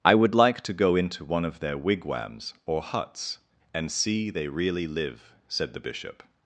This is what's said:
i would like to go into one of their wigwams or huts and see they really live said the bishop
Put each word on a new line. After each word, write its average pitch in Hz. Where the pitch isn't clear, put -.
i 98
would 110
like 120
to -
go 90
into 90
one 85
of 82
their 73
wigwams 67
or 80
huts -
and 80
see 107
they 80
really 87
live 76
said -
the -
bishop -